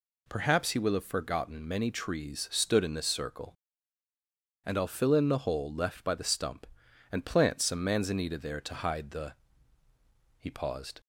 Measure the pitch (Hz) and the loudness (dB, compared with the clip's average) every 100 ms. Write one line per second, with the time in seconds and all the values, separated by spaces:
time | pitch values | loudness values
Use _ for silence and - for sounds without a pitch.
0 | _ _ _ 107 147 165 - 127 107 98 | _ _ _ -2 4 4 4 2 2 2
1 | - 95 80 85 - 78 80 95 117 - | 0 -4 0 -2 -2 -6 -4 0 0 -2
2 | - 82 73 71 - - - 113 87 78 | -4 -4 -4 -8 -4 -2 4 4 4 -2
3 | - - 69 - - _ _ _ _ _ | -2 -2 -4 -6 -12 _ _ _ _ _
4 | _ _ _ _ _ _ - 98 92 - | _ _ _ _ _ _ -2 0 0 2
5 | 131 151 143 135 95 78 71 78 87 - | 4 6 4 2 0 0 -2 -2 -2 -2
6 | - 82 - - 69 67 - - - - | -4 -2 0 -2 -2 -6 -16 -20 -20 -20
7 | - 92 - 170 127 - - 87 92 104 | -6 -6 2 4 4 4 0 0 2 2
8 | 95 98 87 80 73 73 - - 87 78 | 2 0 0 -4 -4 -6 -6 -2 -2 -2
9 | 71 80 73 - _ _ _ _ _ _ | -6 -8 -8 -12 _ _ _ _ _ _
10 | _ _ _ _ - - 73 65 65 - | _ _ _ _ -12 -4 -4 -4 -10 -14